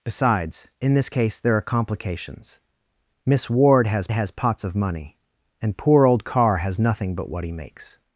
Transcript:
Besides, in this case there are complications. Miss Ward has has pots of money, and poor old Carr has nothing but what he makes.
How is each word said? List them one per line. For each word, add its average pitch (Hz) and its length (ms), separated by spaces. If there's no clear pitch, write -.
Besides, 107 640
in 139 160
this 139 140
case 113 340
there 113 160
are 104 40
complications. - 1000
Miss 135 240
Ward 127 380
has 101 240
has 107 180
pots - 340
of 92 120
money, 85 420
and 107 160
poor 147 280
old 123 180
Carr 113 340
has 92 200
nothing 107 380
but 87 140
what 85 140
he 82 80
makes. - 460